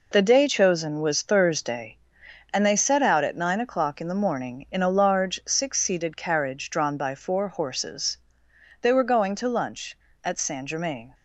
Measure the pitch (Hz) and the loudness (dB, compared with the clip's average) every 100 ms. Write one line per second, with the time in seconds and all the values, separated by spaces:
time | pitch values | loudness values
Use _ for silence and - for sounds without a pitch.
0 | _ 208 196 262 285 - 190 170 160 151 | _ 2 6 6 6 4 4 4 -2 -2
1 | 156 147 - 202 175 151 - 120 110 - | -2 -2 2 4 4 0 -4 -8 -10 -18
2 | _ _ - - _ 196 208 208 - 277 | _ _ -20 -20 _ 0 2 2 2 2
3 | 247 160 143 - 175 196 247 180 147 147 | 4 4 2 -2 -2 -2 -4 -2 -2 -4
4 | 170 190 202 139 127 127 - 190 185 190 | -6 -2 -2 -2 -6 -12 -8 -2 2 4
5 | 196 190 190 - - - 269 - - 175 | 4 4 -2 -6 -4 -4 -2 -4 -2 -2
6 | 165 - 185 160 135 139 - 170 147 143 | -4 -6 -2 0 0 -6 -6 -2 -2 -2
7 | 139 135 - 185 202 - 139 - - - | -4 -6 -4 -2 -2 -4 -6 -6 -8 -6
8 | - - _ _ _ _ - - 240 262 | -8 -8 _ _ _ _ -20 -2 2 2
9 | 240 240 190 202 247 233 127 - - - | 4 2 2 -2 -2 -2 -4 -8 -14 -16
10 | _ _ - 180 - 139 135 160 170 131 | _ _ -6 -4 -6 -6 -6 -6 -4 -6
11 | 123 _ | -12 _